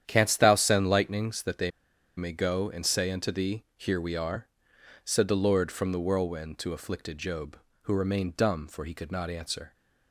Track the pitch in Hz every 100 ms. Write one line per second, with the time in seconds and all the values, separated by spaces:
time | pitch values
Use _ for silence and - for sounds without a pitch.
0 | - 113 107 - 110 104 - 101 95 98
1 | 98 104 110 - - 87 90 - _ _
2 | _ - 87 82 92 92 101 87 85 -
3 | 92 92 - 92 95 107 _ _ - 92
4 | 85 82 82 104 - _ _ _ - -
5 | - - 98 101 101 98 87 - 95 90
6 | 87 95 90 82 80 78 90 80 - 90
7 | - 76 95 82 76 - _ _ - 98
8 | 95 98 92 82 110 85 73 - 76 85
9 | 80 92 85 85 80 - 82 _ _ _
10 | _